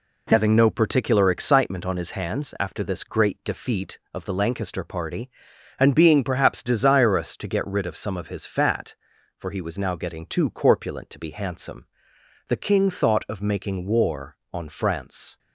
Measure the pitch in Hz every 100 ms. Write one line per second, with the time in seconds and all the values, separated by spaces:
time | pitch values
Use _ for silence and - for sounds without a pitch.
0 | _ _ - - 107 110 113 - 110 131
1 | - 107 95 90 - 135 - 92 90 90
2 | 90 101 85 113 147 - 98 - 98 92
3 | - 110 104 - - 95 - 101 90 -
4 | _ 92 95 92 107 123 104 - 85 92
5 | 82 87 127 _ _ _ - - 139 135
6 | 170 147 123 131 135 - - 117 135 139
7 | 117 90 80 - 92 104 - 101 90 -
8 | 104 92 82 87 - - 147 - - -
9 | _ _ _ _ 92 92 82 90 98 85
10 | 87 80 82 - 139 - 135 107 92 69
11 | - - 80 78 98 85 - 58 - _
12 | _ _ _ _ _ 123 - 202 196 -
13 | 123 110 - 101 104 101 101 95 92 117
14 | 95 73 69 _ _ 87 80 - 107 80
15 | 64 - - - _